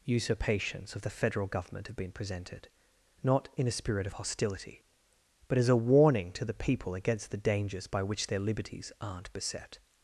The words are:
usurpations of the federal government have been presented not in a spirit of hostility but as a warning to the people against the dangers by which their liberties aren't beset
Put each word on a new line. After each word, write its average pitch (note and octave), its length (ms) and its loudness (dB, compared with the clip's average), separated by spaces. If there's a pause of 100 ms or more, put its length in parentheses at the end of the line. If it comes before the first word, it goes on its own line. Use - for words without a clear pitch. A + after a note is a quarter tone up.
usurpations A2 920 -2
of G2+ 80 -8
the A2 60 -6
federal G#2 380 -2
government F#2+ 400 -6
have A2 80 -12
been F#2 160 -6
presented F#2 580 -10 (540)
not C3 320 2
in C3 120 0
a A#2 40 2
spirit G2+ 360 -2
of - 80 -8
hostility - 720 -6 (640)
but B2+ 100 2
as A#2+ 100 6
a B2+ 80 8
warning A#2+ 560 6
to - 140 -6
the G#2+ 80 -4
people - 400 -2
against G#2+ 380 -2
the G#2 60 -6
dangers G2+ 500 0
by G2 140 -2
which G2+ 260 -2
their G2+ 120 -2
liberties G#2 600 -4
aren't F#2+ 340 -10
beset - 440 -10 (260)